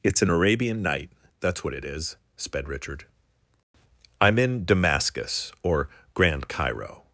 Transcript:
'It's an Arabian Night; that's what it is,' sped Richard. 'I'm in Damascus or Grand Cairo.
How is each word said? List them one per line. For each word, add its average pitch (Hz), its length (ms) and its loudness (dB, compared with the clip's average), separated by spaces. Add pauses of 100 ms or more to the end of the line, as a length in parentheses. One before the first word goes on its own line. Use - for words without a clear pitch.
'It's 104 180 2
an 95 100 4
Arabian 110 520 2
Night; 71 280 -2 (300)
that's - 240 -2
what 69 100 -4
it 69 100 -8
is,' 73 320 -8 (200)
sped 69 320 -8
Richard. 71 360 -10 (1160)
'I'm 104 160 6
in 127 260 2
Damascus 85 880 0 (100)
or 76 260 0 (260)
Grand 80 340 0
Cairo. 55 640 -6